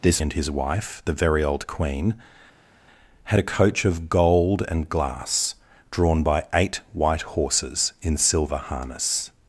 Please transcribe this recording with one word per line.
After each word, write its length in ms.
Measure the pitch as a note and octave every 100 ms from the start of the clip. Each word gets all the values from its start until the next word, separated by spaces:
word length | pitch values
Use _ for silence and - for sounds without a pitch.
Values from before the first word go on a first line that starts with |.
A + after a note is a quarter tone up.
This 180 | F2+ E2
and 100 | D2+
his 180 | E2 C#2+
wife, 540 | C#2+ C2+ F2 - -
the 80 | -
very 300 | D#2 E2+ D2+
old 240 | D2 C#2+ -
queen, 480 | - D2+ C2+ F2+ A2 - - - _ _ _ _ _ _ _
had 160 | - G#2+
a 60 |
coach 420 | F#2 - G2 - G2+
of 240 | E2 D#2+
gold 540 | F#2 E2+ F2 F2 G2 -
and 220 | E2 D2+
glass 640 | E2 C#2 B1+ - - - - _ _ _
drawn 320 | - E2+ D#2+
by 220 | D2+ D2+ -
eight 280 | F2 F#2+ - _
white 280 | - D#2 D#2+
horses 720 | - - C#2 - C2 A#1+ - _
in 160 | E2 D2+
silver 400 | - E2 D2 C#2+
harness. 720 | - C2 B1+ - - - - _